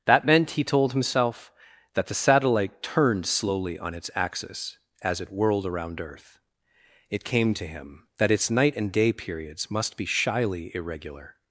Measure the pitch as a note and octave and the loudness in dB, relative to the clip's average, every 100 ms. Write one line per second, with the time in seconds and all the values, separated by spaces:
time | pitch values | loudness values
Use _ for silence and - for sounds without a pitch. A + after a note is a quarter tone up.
0 | - A#2+ C3+ D#3+ D#3+ - C3+ C#3 C3+ C3 | 6 4 6 4 4 -2 0 2 2 0
1 | B2 C3+ A#2+ - - _ - - _ - | 0 0 0 -2 -20 _ -20 -20 _ -4
2 | - G#2 - C3+ C3+ A2 G2+ - - - | 0 2 6 6 4 2 0 -6 -4 2
3 | C#3 G2+ - - G2+ G2 F#2 E2 E2+ E2+ | 2 2 0 -2 0 -2 -4 -6 -8 -8
4 | - F#2+ F#2 - - - - - _ _ | -8 -4 -4 -4 -12 -12 -12 -14 _ _
5 | F#2 F2+ F#2 G2 G#2+ G#2 F#2+ F2 E2 E2+ | -4 -4 -6 0 2 2 -2 -4 -6 -8
6 | D#2+ D2 - _ _ _ _ _ _ _ | -10 -12 -20 _ _ _ _ _ _ _
7 | _ G#2 - B2 A2+ G#2 E2+ D#2 C#2 C#2+ | _ -8 0 2 2 0 -6 -10 -14 -18
8 | _ - G#2+ G#2 - A#2 D3 A#2+ G#2 G#2 | _ 0 2 4 4 4 2 2 -2 2
9 | A2+ A2 - D#2+ D#2+ D2+ - G#2 A2 - | 2 0 -8 -8 -10 -10 -6 -4 -4 -6
10 | - - - A2+ A2+ F2 E2 F#2 E2 D#2+ | -4 -2 -2 0 -2 -2 -6 -8 -6 -8
11 | D2+ C#2+ C#2 _ _ | -10 -14 -18 _ _